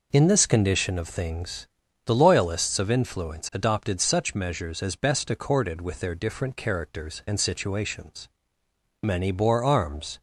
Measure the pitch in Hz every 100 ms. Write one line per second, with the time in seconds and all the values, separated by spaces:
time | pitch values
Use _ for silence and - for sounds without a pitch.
0 | _ 143 160 202 - 117 95 92 - 90
1 | 82 - 85 82 90 - - _ _ _
2 | - 117 165 160 85 82 - - 98 123
3 | 120 - 82 80 - 101 113 107 - 92
4 | - 175 - 104 90 85 85 80 98 -
5 | 135 143 - 117 - 139 98 82 87 -
6 | 92 87 110 - 135 - 113 92 80 82
7 | 78 - - 101 - - 101 101 104 -
8 | - - - _ _ _ _ _ _ _
9 | 110 90 95 95 110 117 127 143 76 73
10 | - -